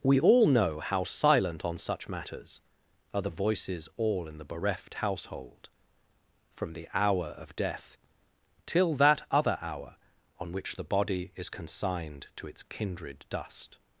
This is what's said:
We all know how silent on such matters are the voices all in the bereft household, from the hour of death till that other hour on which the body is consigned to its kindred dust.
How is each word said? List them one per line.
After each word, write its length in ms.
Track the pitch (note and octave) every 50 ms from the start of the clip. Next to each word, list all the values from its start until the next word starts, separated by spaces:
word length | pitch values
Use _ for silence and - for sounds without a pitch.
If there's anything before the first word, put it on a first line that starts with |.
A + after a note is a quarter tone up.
| -
We 160 | C3+ C#3 C#3+
all 280 | C#3 F#3+ A#3 B3+ A#3
know 320 | E3 C3+ A#2 G2 E2+ D2+ D#2
how 240 | - - G2+ F#2 F#2
silent 600 | - - - - D3 D3+ B2+ G2 F2 E2 E2 -
on 140 | F2 E2+
such 320 | E2 - - G2 - - -
matters 520 | F#2 F2 - - - C#2 - - - - _ _ _ _ _ _ _ _ _ _ -
are 80 | G2+
the 80 | F#2+ G2
voices 580 | E2 E2 G2 G#2+ A2 - - - F#2 E2+ - - _
all 300 | - A2+ A2 G#2 F#2 E2
in 100 | D#2+ D2+
the 80 | D#2 D2+
bereft 500 | - E2 E2 F2+ G2+ F#2+ - - - -
household, 760 | - - G#2 G2 - - - F#2 C#2+ C2 A#1+ - _ - - _ _ _ _ _ _ _ _ _ _ _ _ _ _ _ _ _
from 200 | - G2+ E2 D#2+
the 140 | E2 E2 - -
hour 340 | F#2+ G#2 G#2 G2+ F#2 E2 D2+ -
of 180 | - - - -
death 420 | - G2+ F#2 E2+ - - - - _ _ _ _ _ _ _ _ _ _ _ _ _ _
till 300 | - - E3+ F#3 E3+ D3+
that 260 | B2 C#3 D3 D3+ - - _
other 260 | - D3 D3 A#2+ F#2+ -
hour 340 | E2+ E2 D#2 C#2+ C#2+ C2 - _ _ _ _ _ _ _ _ _
on 120 | F2+ E2+
which 240 | E2+ F#2+ - - -
the 80 | - F2
body 480 | - G2+ G2 G2+ G2+ F#2+ F#2 F2+ - _
is 140 | - F2 -
consigned 760 | - - E2+ D#2 - - - F#2+ F2+ F2 E2 D#2 D2 C#2 - - _
to 100 | - -
its 160 | D2+ - - -
kindred 600 | _ - - A2 G2 F2+ D#2+ D#2+ C#2+ C#2 - - _
dust. 480 | - E2+ C#2+ - - - - - - _ _ _ _ _